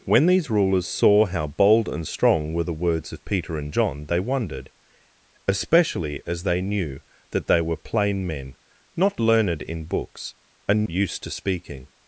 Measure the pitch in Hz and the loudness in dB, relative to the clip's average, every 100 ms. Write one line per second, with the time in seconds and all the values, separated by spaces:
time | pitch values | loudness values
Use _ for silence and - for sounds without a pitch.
0 | - 139 165 185 151 107 95 95 - - | 4 4 6 2 2 2 2 2 -2 2
1 | 113 104 101 87 76 - 98 113 101 73 | 4 6 4 0 -4 2 4 4 2 -6
2 | 82 - 123 87 76 82 82 80 87 82 | -6 0 2 2 0 -2 -2 0 0 0
3 | - - - 101 - 78 73 110 107 71 | -4 -12 -4 -4 -4 -6 -4 -2 -2 -2
4 | 76 87 104 135 95 67 65 _ _ _ | -2 -2 -2 -4 -4 -8 -12 _ _ _
5 | _ _ _ _ - 98 - - 165 104 | _ _ _ _ -4 -4 2 4 4 -2
6 | 78 71 - 85 92 90 95 104 80 67 | -4 -4 -6 -4 0 0 0 -2 -4 -6
7 | _ _ _ 98 - 87 82 80 - 110 | _ _ _ -4 2 2 2 -4 -2 0
8 | 104 98 92 73 67 - _ _ _ - | 0 0 -4 -6 -8 -14 _ _ _ -2
9 | 190 - 113 113 101 80 - 82 80 92 | 0 2 2 4 2 -2 -4 -6 -2 -4
10 | 67 - - _ _ _ - 107 107 85 | -4 -12 -16 _ _ _ 0 0 2 0
11 | 98 - - - - 90 - 69 67 _ | -2 -4 -10 -6 -4 -4 -6 -12 -14 _